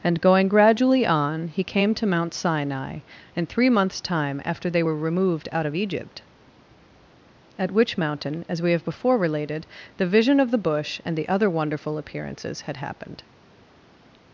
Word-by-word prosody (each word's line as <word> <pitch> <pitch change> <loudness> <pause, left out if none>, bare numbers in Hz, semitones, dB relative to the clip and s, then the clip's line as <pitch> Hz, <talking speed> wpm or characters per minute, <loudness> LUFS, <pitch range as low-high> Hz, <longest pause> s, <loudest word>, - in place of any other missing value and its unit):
And 170 -1 +1
going 190 +1 +6
gradually 225 +5 +5
on, 160 0 0
he 175 +5 -3
came 200 +3 +1
to 220 - -2
Mount 170 -3 0
Sinai, 145 -5 -3 0.4
in 175 0 -1
three 240 +10 +2
months' 195 -6 +2
time 145 -5 -2
after 170 +1 -4
they 170 -1 +1
were 160 -1 0
removed 165 +1 -1
out 160 -1 -2
of 150 - -5
Egypt; 200 +3 -5 1.4
at 185 0 -2
which 230 +2 +3
mountain, 150 -1 -4
as 170 -1 -5
we 175 - +2
have 170 -1 +1
before 250 +10 +1
related, 155 -3 -3 0.3
the 190 - 0
vision 225 +9 +5
of 260 -3 +2
the 255 - +3
bush, 150 -5 -2
and 165 - -4
the 155 - -3
other 195 +2 +2
wonderful 150 -1 -3
appearances, 75 - -9
had - - -9
happened. - - -11
170 Hz, 165 wpm, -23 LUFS, 155-195 Hz, 1.4 s, going